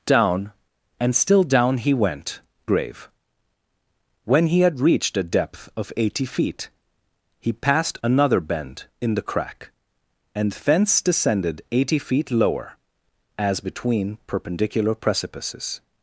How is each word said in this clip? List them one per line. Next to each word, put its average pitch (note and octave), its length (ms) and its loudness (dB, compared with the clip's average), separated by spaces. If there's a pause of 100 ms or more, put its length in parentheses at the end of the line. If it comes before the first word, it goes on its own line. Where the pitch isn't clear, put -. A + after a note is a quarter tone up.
Down, G2+ 460 2 (480)
and B2 160 0
still G3 280 4
down, C3 340 2
he B2 160 0
went, F#2+ 480 -2 (240)
grave; D#2 440 -2 (1120)
when D3+ 240 2
he F3 140 2
had E3+ 180 2
reached C#3+ 380 2
a F#2 60 0
depth E2+ 520 -2
of A2 220 -6
eighty A#2 280 -2
feet - 440 -4 (720)
he A#2 120 -2
passed C#3+ 520 0
another B2 380 4
bend D2+ 440 -6 (160)
in A2+ 140 0
the G2+ 80 -2
crack, - 500 -6 (640)
and G#2 180 0
thence F#3 480 0
descended G2 600 0 (100)
eighty C3 260 0
feet C#3 320 -2
lower, F#2+ 460 0 (600)
as G2 220 -2
between G#2 680 -4
perpendicular G#2 680 -2
precipices. - 840 -6 (220)